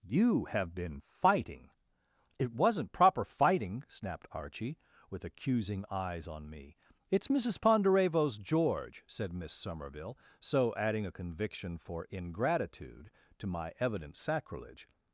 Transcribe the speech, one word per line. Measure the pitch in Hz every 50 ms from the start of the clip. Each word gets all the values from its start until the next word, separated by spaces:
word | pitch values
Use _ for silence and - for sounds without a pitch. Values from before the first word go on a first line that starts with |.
| -
"You | 87 107 170 226 247 208 127 -
have | - - 107 95 85 85
been | 90 87 85 73 71
fighting." | - _ _ _ - 180 208 165 - - 76 65 - - _ _ _ _ _ _ _ _ _ _ _ _ _ -
"It | 131 120
wasn't | 117 117 165 226 220 196 113 -
proper | - - 175 190 - 127 101
fighting," | - - - 139 160 190 165 110 87 98 127 151
snapped | _ - - - 95 82 76 - -
Archie, | - 78 76 76 - - 107 127 165 _ _ _ _ - - _
with | 98 90 -
accusing | 87 _ - - 139 127 120 98 87 104 95 101 -
eyes | 101 95 92 90 87 85 76
on | 82 78 78 76 76
me. | 78 76 69 73 - _ _ _ - _ _ _
"It's | 185 190 - -
Missus | 269 285 220 240 190 -
Ponderevo's | - 220 220 214 196 196 190 190 185 180 160 160 151 147 110 104
George!" | 98 - 156 160 165 143 98 73 64 62 - - _
said | - - - 110 90
Miss | 87 90 82 78 -
Somerville, | - - 104 85 78 73 71 71 73 78 101 131 _ _ - _ _
so | - - - 139 127 117 101
adding | - 107 110 110 110 104
a | 90
conviction | - - 90 87 82 80 107 - - - - 90 85
for | 82 _ - 85 82 -
ingratitude | _ - 92 90 87 82 95 117 147 175 151 107 85 - - - 64 58 58 - 92 _ _ _ _ - _
to | -
my | 98 87 85 80 82 - -
evident | 123 127 107 92 76 71 -
sacrilege. | - - - 156 156 - - 85 67 60 58 62 - - _ _ _ _ _